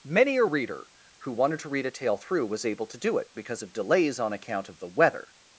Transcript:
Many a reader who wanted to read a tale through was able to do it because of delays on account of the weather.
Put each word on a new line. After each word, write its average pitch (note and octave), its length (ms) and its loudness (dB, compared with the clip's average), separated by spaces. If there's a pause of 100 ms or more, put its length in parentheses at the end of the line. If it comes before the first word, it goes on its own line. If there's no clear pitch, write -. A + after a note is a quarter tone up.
Many B3 340 4
a A#3+ 80 6
reader C#3+ 440 -2 (320)
who C3+ 140 -8
wanted C#3+ 260 2
to D#3 100 -12
read C#3 160 -2
a C3 60 -2
tale A2+ 240 0
through D3+ 300 -2
was G#2 180 -4
able G#2+ 220 -2
to - 120 -18
do G3+ 200 -2
it - 180 -2
because A2+ 260 -8
of F#2+ 120 -14
delays C3 440 2
on A2 140 -2
account G2+ 380 -6
of F2+ 80 -20
the F2+ 100 -12
weather. C3+ 420 2 (280)